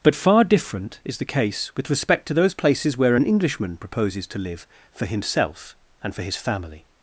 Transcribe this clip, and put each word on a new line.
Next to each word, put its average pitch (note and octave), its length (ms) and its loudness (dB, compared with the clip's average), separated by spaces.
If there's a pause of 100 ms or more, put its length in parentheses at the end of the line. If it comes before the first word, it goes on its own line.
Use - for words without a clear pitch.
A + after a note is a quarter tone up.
But D3 120 6
far G#3+ 280 4
different G#2+ 640 0
is - 120 -8
the - 80 -6
case - 520 -2
with C3+ 120 -8
respect D#3+ 380 0
to D#3+ 60 -4
those F3 220 2
places C#3+ 420 0
where B2 180 4
an B2 120 4
Englishman D3 520 0
proposes G2 500 -4
to - 120 -8
live F2+ 260 -8 (280)
for - 120 -4
himself F#2+ 720 -2 (260)
and G2+ 140 -6
for G2 80 -8
his F#2 140 -6
family. E2 480 -6 (180)